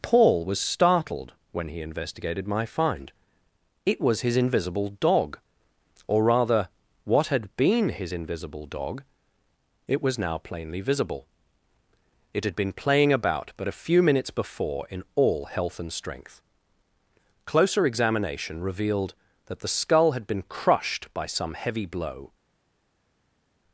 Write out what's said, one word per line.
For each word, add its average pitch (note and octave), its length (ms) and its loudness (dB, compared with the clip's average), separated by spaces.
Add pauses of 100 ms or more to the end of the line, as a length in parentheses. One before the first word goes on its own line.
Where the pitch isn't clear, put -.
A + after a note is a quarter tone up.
Paul C3 440 6
was G2 140 -2
startled D#3+ 720 0 (180)
when E2+ 160 -4
he D#2+ 140 -8
investigated E2 680 -6
my G#2 180 -2
find. A2+ 460 -2 (760)
It - 160 0
was A#2 200 2
his A#2+ 160 0
invisible G2+ 640 0
dog, C3+ 380 2 (720)
or A2 160 4
rather, A#2 460 2 (340)
what C3 240 2
had A#2 280 -2
been G3 340 2
his F2 240 -6
invisible D#2+ 540 -6
dog, D2 360 -6 (840)
it B2+ 140 0
was C3 160 -2
now E2 200 -2
plainly E2 420 -8
visible. G2 460 -2 (1080)
It G#2+ 100 -2
had F#2+ 100 -2
been G2 180 -2
playing C#3+ 400 2
about G#2 440 0
but F#2+ 120 -6
a - 140 -10
few F3 200 4
minutes C#3+ 280 2
before D#2 600 -4
in F#2+ 120 -8 (140)
all F2+ 300 2
health F2 340 -4
and E2 120 -8
strength. - 480 -12 (1040)
Closer F3+ 400 4
examination G#2+ 720 0
revealed G2 540 -2 (320)
that - 140 -12
the - 80 -8
skull D#3+ 440 4
had B2 160 -8
been G2 160 -2
crushed - 680 0
by E2 140 -6
some E2 280 -4
heavy A2 320 -4
blow. D2+ 440 -6 (1400)